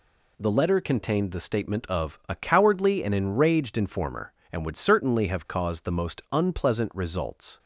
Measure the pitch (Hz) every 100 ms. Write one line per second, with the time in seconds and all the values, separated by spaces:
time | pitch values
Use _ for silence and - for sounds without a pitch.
0 | _ _ _ _ 104 107 165 190 175 127
1 | - 104 98 87 - 104 - 104 - 90
2 | 78 - - - - 175 208 185 196 196
3 | 202 101 98 104 156 165 131 117 101 -
4 | 76 60 - _ _ 85 80 76 - 208
5 | 131 117 101 92 - 92 87 85 - 87
6 | 85 - _ 147 185 165 131 113 110 95
7 | 87 87 62 - - -